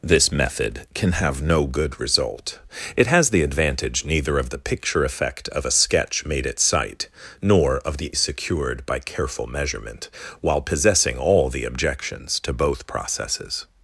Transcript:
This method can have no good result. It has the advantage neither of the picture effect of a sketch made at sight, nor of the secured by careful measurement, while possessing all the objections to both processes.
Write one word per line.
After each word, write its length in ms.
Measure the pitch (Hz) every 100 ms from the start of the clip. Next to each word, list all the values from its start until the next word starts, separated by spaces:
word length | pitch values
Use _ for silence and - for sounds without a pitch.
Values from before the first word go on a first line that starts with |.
This 280 | - 80 -
method 560 | 71 65 - 55 57 -
can 160 | - 92
have 320 | 85 82 69
no 240 | 76 80 71
good 320 | 67 76 -
result. 580 | 62 - 62 - - - - - - -
It 80 |
has 240 | 123 175 156
the 140 | 92
advantage 600 | 71 71 76 65 - -
neither 360 | - 80 69 71
of 100 | 62
the 80 | -
picture 480 | - - - 82
effect 420 | 67 - 71 - -
of 140 | 76
a 60 | -
sketch 560 | - - 85 - -
made 220 | 73 71 64
at 120 | -
sight, 480 | - 80 50 - - - - -
nor 380 | 98 98 69 67
of 180 | - 71
the 140 | 76
secured 720 | - - - - 85 65 64
by 140 | - 65
careful 460 | - - 67 -
measurement, 640 | 60 69 71 50 55 53 - - - -
while 220 | 82 71
possessing 560 | 65 80 104 92 - 60
all 320 | 73 95 65
the 160 | 65
objections 760 | 60 64 78 71 - 50 - -
to 140 | -
both 340 | 65 73 67 -
processes. 760 | - - - - - - - - _